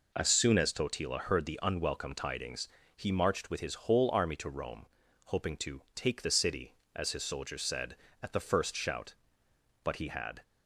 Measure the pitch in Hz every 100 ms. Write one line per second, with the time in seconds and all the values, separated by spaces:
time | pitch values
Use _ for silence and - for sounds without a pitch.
0 | _ - 80 - 120 104 73 - 73 -
1 | 71 65 - 92 78 76 95 90 80 69
2 | 69 67 69 64 62 62 - - _ -
3 | 101 95 92 - - 82 78 - - 117
4 | 127 104 85 76 78 69 64 57 - _
5 | _ _ - 95 87 76 - 67 _ -
6 | 127 123 - - 90 71 64 _ _ -
7 | 76 71 - 69 67 71 - 65 62 -
8 | - _ - 101 - 92 - - - 64
9 | - - _ _ _ _ _ _ 82 -
10 | 76 - 57 - _ _